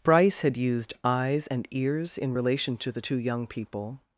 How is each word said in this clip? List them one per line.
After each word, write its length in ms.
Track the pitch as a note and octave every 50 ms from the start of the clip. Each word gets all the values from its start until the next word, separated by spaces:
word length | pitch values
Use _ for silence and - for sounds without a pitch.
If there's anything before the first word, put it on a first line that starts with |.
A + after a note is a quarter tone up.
| _
Bryce 380 | E3 D#3+ E3 F#3 G3+ G3 -
had 160 | - C#3+ A#2
used 380 | A#2+ B2+ B2 A#2+ A#2+ A2 - - _ -
eyes 420 | B2 B2 B2+ B2+ C3 C#3+ D3+ D3
and 220 | - C3+ B2 A2 -
ears 460 | B2+ C3 C3 C3+ D3 D#3 E3 E3+ -
in 160 | - C#3 C3
relation 460 | B2 B2 B2 B2 C3 C3+ - - B2 A2
to 140 | - C3
the 80 | A2+ B2
two 220 | - - C#3 B2+
young 260 | A#2 B2 A#2+ A#2+ A#2+
people. 540 | A2+ - A#2+ G#2+ _ - G#2 G#2 A2 C3 C3+ _ _ _